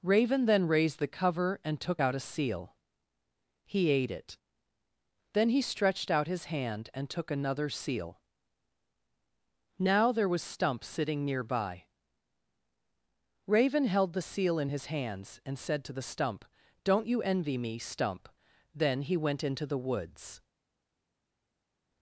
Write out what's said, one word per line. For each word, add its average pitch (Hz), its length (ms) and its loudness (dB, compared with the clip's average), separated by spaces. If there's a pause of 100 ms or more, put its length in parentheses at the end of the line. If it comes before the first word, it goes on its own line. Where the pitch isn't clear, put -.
Raven 233 420 4
then 202 220 6
raised 160 300 4
the 147 100 0
cover 180 560 0
and 151 160 -2
took 170 240 0
out 131 160 2
a 135 40 -4
seal. 104 560 -4 (880)
He 185 240 2
ate 131 220 2
it. - 260 -10 (960)
Then 226 160 4
he 262 140 4
stretched - 480 0
out 151 160 2
his 175 180 -4
hand 120 480 -4
and 139 160 -6
took - 220 -6
another 139 400 -2
seal. 90 480 -6 (1600)
Now 202 320 4
there 214 180 2
was 175 140 0
Stump 139 400 -2
sitting 147 420 -2
nearby. 117 600 -2 (1600)
Raven 254 380 4
held 190 280 2
the 180 80 -2
seal 170 380 0
in 143 100 0
his 143 180 -4
hands 110 600 -6
and 135 120 -6
said 147 260 -4
to - 80 -12
the 127 100 -8
stump, 123 440 -6 (380)
"Don't 202 220 2
you 240 160 0
envy 170 360 0
me, 117 200 -4
Stump?" 104 500 -4 (460)
Then 143 280 0
he 151 140 0
went 151 280 -2
into 139 220 -2
the 139 120 -4
woods. 117 640 -6 (1600)